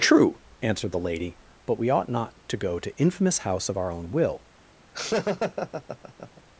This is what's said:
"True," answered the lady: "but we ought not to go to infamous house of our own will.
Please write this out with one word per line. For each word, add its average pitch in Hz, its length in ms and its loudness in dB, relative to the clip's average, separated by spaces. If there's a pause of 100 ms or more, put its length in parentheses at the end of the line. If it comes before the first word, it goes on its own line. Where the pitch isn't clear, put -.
"True," 131 380 6 (220)
answered 110 300 0
the 90 80 -2
lady: 85 380 -4 (280)
"but 113 120 0
we 113 120 0
ought 143 200 2
not 117 240 -4 (140)
to 120 100 -4
go 90 220 -2
to - 180 -10
infamous 180 420 2
house 95 300 -2
of 98 80 -4
our 92 160 -2
own 85 180 -8
will. 135 340 0 (2250)